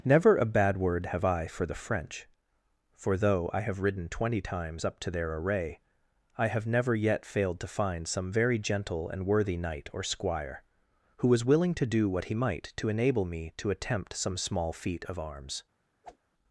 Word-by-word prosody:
Never 160 +11 +9
a 120 - +3
bad 100 -3 +4
word 90 -1 0
have 90 0 -3
I 90 -4 +2
for - - -4
the - - -6
French, - - -5 0.6
for, 95 -1 -1
though 95 -3 +2
I - - 0
have 95 0 -4
ridden 95 -4 -1
twenty 115 0 -1
times 85 -4 -6
up - - -3
to - - -4
their 85 -2 -2
array, 95 +4 -2 0.6
I 115 - +4
have 110 0 -2
never 120 +1 +3
yet 110 0 +2
failed 95 -4 -1
to - - -7
find 90 -6 -3
some 95 +2 -2
very 115 +3 +4
gentle 100 -5 -2
and 95 -1 -6
worthy 100 -3 +3
knight 80 -4 -6
or - - -5
squire - - -3 0.5
who - - +2
was 120 -1 +5
willing 165 +6 +5
to 145 - +1
do 110 -3 +2
what 90 -2 -2
he 110 - -3
might 125 +3 -2
to 110 - -1
enable 115 -1 +2
me 80 -2 -8
to - - -3
attempt - - -3
some 95 - -2
small 85 -3 -1
feat 90 -2 -6
of 95 -2 -7
arms. 70 -4 -7
100 Hz, 195 wpm, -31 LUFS, 85-110 Hz, 0.6 s, Never